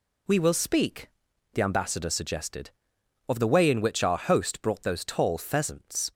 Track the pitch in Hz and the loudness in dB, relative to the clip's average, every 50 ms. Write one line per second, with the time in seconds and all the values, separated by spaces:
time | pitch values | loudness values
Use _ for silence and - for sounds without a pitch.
0 | _ _ _ _ _ - 202 190 160 165 170 - - - - 320 196 - _ - | _ _ _ _ _ 0 2 4 4 4 2 2 0 0 2 2 2 0 _ -10
1 | - _ _ _ _ _ _ _ _ _ _ - 104 98 92 98 90 - - 92 | -20 _ _ _ _ _ _ _ _ _ _ 0 0 2 2 0 -2 -2 -6 -4
2 | 80 82 - - 82 - - 80 - - - 71 71 - _ _ _ _ _ _ | -4 -4 -4 -4 -4 -6 -6 -6 -6 -8 -10 -10 -14 -14 _ _ _ _ _ _
3 | _ _ _ _ _ - 127 117 117 110 135 180 175 156 127 113 101 110 - - | _ _ _ _ _ -6 -2 0 2 4 4 4 6 4 4 2 0 0 0 0
4 | - 90 87 85 - - - 113 90 - - - - 110 104 - - 101 90 85 | 0 2 0 0 2 2 2 2 2 -2 -8 -4 -2 -2 -2 -2 -2 -4 -2 -2
5 | - - - - 143 98 82 82 - - - 147 147 - - - _ _ - - | -6 -6 0 0 0 2 0 -2 -4 -2 -2 -2 -2 -4 -8 -12 _ _ -6 -6
6 | - - _ | -6 -4 _